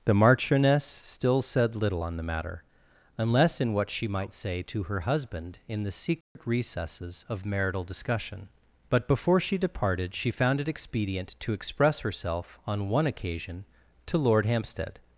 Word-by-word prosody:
The 110 - +5
Marchioness 135 +5 +6 0.2
still 130 +1 +2
said 120 -3 +2
little 100 -6 -1
on 85 0 -5
the 80 - -6
matter, 80 -1 -6 0.5
unless 130 +9 +4
in 120 -5 +1
what 100 0 0
she 115 +3 -1
might 100 -1 -4
say 90 -3 -3
to 105 +2 -4
her 100 0 -4
husband 110 - -3
in 105 -2 -4
the 100 - -4
secret 165 - -2
recesses 90 -8 -3
of 105 -4 -6
marital 95 -2 -1
discussion; 100 +2 -4 0.4
but 125 0 +2
before 175 +7 +4
she 195 +3 +1
departed 95 - -1
she 120 +6 0
found 130 +4 +2
it 145 - -4
expedient 100 -10 -3
to 115 - -2
express 145 +9 +2
herself 85 -4 -4
on 100 -1 -3
one 150 +9 +2
occasion 90 - -6 0.4
to - - +1
Lord 110 -8 +4
Hampstead. 115 - -2
105 Hz, 160 wpm, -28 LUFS, 95-130 Hz, 0.5 s, Marchioness